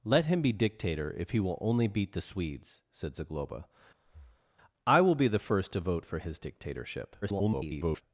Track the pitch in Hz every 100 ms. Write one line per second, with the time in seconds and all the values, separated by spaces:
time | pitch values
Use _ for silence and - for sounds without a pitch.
0 | 110 143 156 175 143 104 113 - 90 76
1 | 76 - 92 110 95 85 107 120 113 104
2 | 98 87 - 98 82 67 - - _ -
3 | 80 69 76 78 69 58 - _ - _
4 | _ - - _ _ _ _ _ - 151
5 | 185 147 127 104 - 104 95 98 87 85
6 | - 80 82 76 73 - - 65 60 -
7 | - - 101 98 104 71 78 73 82 78
8 | _